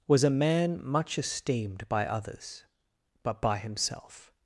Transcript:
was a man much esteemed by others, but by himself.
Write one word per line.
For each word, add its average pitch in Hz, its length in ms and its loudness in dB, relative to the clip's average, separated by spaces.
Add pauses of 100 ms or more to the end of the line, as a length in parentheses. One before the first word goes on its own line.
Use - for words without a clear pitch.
was 139 160 6
a 147 60 6
man 160 540 2
much 147 340 -2
esteemed 110 720 -4
by 107 180 0
others, - 580 -8 (600)
but 113 180 -2
by 104 160 2
himself. - 720 -8 (140)